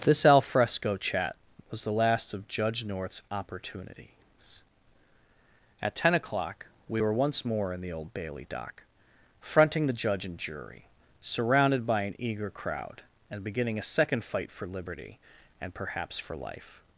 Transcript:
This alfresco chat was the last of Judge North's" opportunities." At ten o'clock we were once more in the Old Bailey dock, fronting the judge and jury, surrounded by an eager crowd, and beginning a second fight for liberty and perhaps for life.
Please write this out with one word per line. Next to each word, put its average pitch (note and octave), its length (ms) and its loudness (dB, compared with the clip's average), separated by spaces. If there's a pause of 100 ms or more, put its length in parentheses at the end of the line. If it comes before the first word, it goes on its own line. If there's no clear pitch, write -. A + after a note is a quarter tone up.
This D3+ 220 6
alfresco B2+ 720 6
chat - 380 -2 (340)
was - 140 -6
the A2 80 -2
last A2+ 420 2
of G2+ 140 -8
Judge A2+ 360 -2
North's" F#2+ 380 -4 (100)
opportunities." - 760 -8 (1700)
At G#2 160 -2
ten F3 200 4
o'clock F#2+ 500 -4 (220)
we A2 160 0
were G#2+ 120 2
once C#3 300 0
more G#2+ 300 -2
in F2+ 80 -6
the F#2 100 -6
Old D#2+ 220 -8
Bailey C#2+ 360 -8
dock, - 360 -10 (560)
fronting D#3 460 4
the C3 60 0
judge G#2 300 0
and F2 140 -6
jury, D2 480 -10 (360)
surrounded C3 640 2
by A2 180 2
an G2+ 140 -6
eager G#2+ 320 -4
crowd, C2+ 520 -8 (280)
and G#2 140 -8
beginning A2 340 -2
a G#2 60 -4
second C#3 400 2
fight - 300 -6
for F#2 160 -8
liberty F2 480 -10 (440)
and F2 120 -8
perhaps - 440 -6
for - 200 -8
life. G1+ 420 -12 (200)